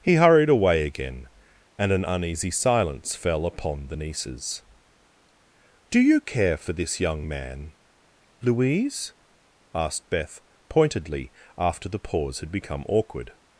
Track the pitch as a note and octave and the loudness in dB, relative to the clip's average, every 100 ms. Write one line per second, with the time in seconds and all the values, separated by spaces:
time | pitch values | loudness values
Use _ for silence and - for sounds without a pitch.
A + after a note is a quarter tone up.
0 | - E3 E3+ D#3+ D3+ B2+ F#2+ E2 D2+ - | 4 6 8 8 8 6 6 4 0 -4
1 | C2 B1+ B1+ _ _ _ _ - G2+ F#2+ | -8 -10 -16 _ _ _ _ -4 0 2
2 | F2 F2+ E2+ E2 F#2+ - B2+ A#2+ F2 C2+ | 0 -2 -2 -4 -4 0 2 2 0 -4
3 | - - F2 D#2+ E2 - D#2+ C#2+ C2+ D#2 | -10 -4 -2 0 -2 -4 -6 -6 -8 -8
4 | D#2 D#2 - B1 - - _ _ _ _ | -8 -8 -10 -10 -10 -12 _ _ _ _
5 | _ _ _ _ _ _ _ _ _ A#3+ | _ _ _ _ _ _ _ _ _ 4
6 | C4+ D4+ - B2 F#2+ D#2 - E2+ E2+ - | 6 4 2 0 2 2 -4 -4 -4 -2
7 | F2 D#2 D2+ C#2+ C2 C2+ D2+ _ _ _ | -2 -2 -6 -8 -8 -12 -16 _ _ _
8 | _ _ _ _ B2 A#2+ B2+ E3 C#4 - | _ _ _ _ -2 0 0 0 -2 -6
9 | - _ _ _ _ _ _ E2 D#2 - | -12 _ _ _ _ _ _ -4 -4 -6
10 | _ F2 D2 - _ _ _ D#3 D#3 G2+ | _ -4 -4 -12 _ _ _ 2 2 0
11 | D#2 D2 B1+ _ - - F2 - F2 G2 | -6 -8 -8 _ -20 -2 -2 -2 -8 -10
12 | - F2+ C#2+ - D#2+ G2 - D2 C#2 G#2+ | -4 -4 -4 -8 -8 -8 -6 -8 0 -2
13 | - B1+ B1 - _ | -2 -10 -12 -18 _